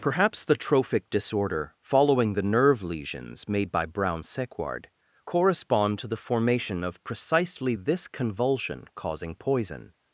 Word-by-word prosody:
Perhaps 180 Hz, +9 st, +2 dB
the 150 Hz, -, +5 dB
trophic 135 Hz, -3 st, +1 dB
disorder 100 Hz, -6 st, -1 dB
following 135 Hz, -5 st, +4 dB
the 100 Hz, -, 0 dB
nerve 120 Hz, +5 st, +5 dB
lesions 70 Hz, -8 st, -7 dB
made 100 Hz, -3 st, -1 dB
by 80 Hz, -, 0 dB
Brown 85 Hz, -1 st, -2 dB
Séquard 120 Hz, -, -6 dB, 0.4 s
correspond 160 Hz, -, +2 dB
to -, -, -7 dB
the 115 Hz, -, -3 dB
formation 115 Hz, -5 st, 0 dB
of 90 Hz, 0 st, -6 dB
precisely 150 Hz, -, 0 dB
this 135 Hz, -, -1 dB
convulsion 125 Hz, +1 st, -2 dB
causing 80 Hz, +1 st, -6 dB
poison. 110 Hz, -, -3 dB
110 Hz, 130 wpm, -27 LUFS, 90-135 Hz, 0.4 s, the